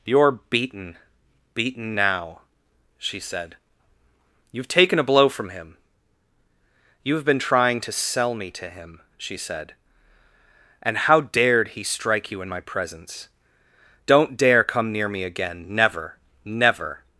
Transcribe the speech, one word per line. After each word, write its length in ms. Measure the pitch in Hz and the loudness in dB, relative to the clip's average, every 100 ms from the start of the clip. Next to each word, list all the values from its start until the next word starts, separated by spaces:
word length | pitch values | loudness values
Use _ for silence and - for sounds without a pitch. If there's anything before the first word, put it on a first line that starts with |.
'You're 280 | - 135 147 | 4 4 4
beaten, 640 | 120 _ 117 131 98 92 - _ _ _ _ _ | 2 _ -4 -4 -10 -14 -16 _ _ _ _ _
beaten 420 | - 120 127 113 | -6 -6 -6 -6
now,' 460 | 104 98 92 82 85 _ _ _ _ _ _ | 0 0 0 -6 -16 _ _ _ _ _ _
she 240 | - 101 | -12 -10
said. 360 | - 90 85 - _ _ _ _ _ _ _ _ _ | -10 -10 -10 -16 _ _ _ _ _ _ _ _ _
'You've 180 | 117 127 | -12 0
taken 300 | 175 180 175 | 4 4 4
a 60 | |
blow 240 | 131 139 139 | 4 4 4
from 220 | - 101 | 2 -10
him. 260 | 90 82 - _ _ _ _ _ _ _ _ _ _ _ _ | -12 -16 -20 _ _ _ _ _ _ _ _ _ _ _ _
You 140 | 131 156 | -4 0
have 80 | |
been 140 | 143 135 | 2 2
trying 440 | - 127 123 120 | 4 4 4 0
to 120 | 113 | -4
sell 420 | - - 131 123 | -6 -4 -2 -2
me 160 | 113 92 | -2 -10
to 180 | - 87 | -12 -14
him,' 320 | 87 82 82 _ _ | -14 -18 -20 _ _
she 200 | - 95 | -12 -12
said... 380 | - 80 - - _ _ _ _ _ _ _ _ _ _ | -10 -10 -12 -20 _ _ _ _ _ _ _ _ _ _
'And 180 | - 110 | -6 -2
how 240 | - 160 | 4 2
dared 480 | 135 120 123 117 107 | 4 2 4 2 0
he 120 | - | -6
strike 480 | 98 - 113 107 - | -8 -4 -2 -2 -2
you 120 | 98 | -10
in 60 | 92 | -8
my 120 | 90 | -10
presence! 680 | - 98 90 82 85 - - _ _ _ _ _ _ _ - | -6 -6 -6 -10 -16 -18 -18 _ _ _ _ _ _ _ 4
Don't 320 | 143 151 127 | 4 4 2
dare 260 | 127 123 | 4 6
come 280 | 107 120 110 | 4 -2 -2
near 160 | 107 104 | -4 -4
me 160 | 101 | -4
again, 420 | 92 87 90 87 87 | -8 -6 -8 -8 -6
never, 480 | 104 110 85 80 - _ _ | 2 2 2 -12 -16 _ _
never! 600 | 104 113 120 107 78 73 _ | -10 2 4 2 -8 -12 _